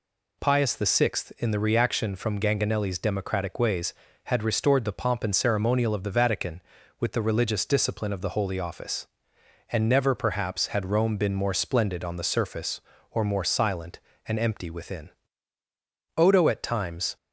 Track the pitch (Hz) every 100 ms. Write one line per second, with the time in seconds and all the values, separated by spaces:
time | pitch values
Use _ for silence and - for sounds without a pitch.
0 | _ _ _ _ - 143 139 - 104 -
1 | 135 - - - 117 104 107 110 120 -
2 | 104 95 110 101 104 104 107 110 101 90
3 | 107 98 - 104 95 - 117 90 85 -
4 | - _ - 120 110 - 147 135 107 -
5 | 127 123 107 98 123 107 110 127 117 104
6 | 98 104 120 104 90 82 _ - - _
7 | 117 120 107 110 113 101 - 135 - -
8 | 104 98 90 - 98 92 87 - - -
9 | - _ _ _ _ _ _ 113 110 131
10 | 135 127 113 101 92 - - 104 92 107
11 | 113 104 101 98 98 92 - 127 104 90
12 | 87 85 85 - 104 85 - - _ -
13 | _ 117 107 101 87 - 110 92 82 -
14 | _ _ - 113 113 107 87 82 - 87
15 | 76 _ _ _ _ _ _ _ _ _
16 | _ - 175 190 156 110 - 113 92 85
17 | - - _